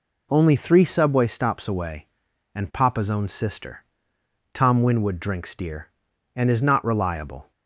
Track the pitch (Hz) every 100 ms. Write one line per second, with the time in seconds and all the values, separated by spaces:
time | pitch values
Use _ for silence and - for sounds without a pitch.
0 | _ _ _ 151 160 143 - 175 175 -
1 | 151 135 117 - 120 - - 92 85 76
2 | _ _ _ _ _ 101 101 - 127 120
3 | 104 104 101 - 107 - 64 58 _ _
4 | _ _ _ _ _ - 131 123 120 117
5 | 104 87 101 92 - - 85 78 - _
6 | _ _ _ 123 123 117 143 139 113 110
7 | 92 82 73 65 - _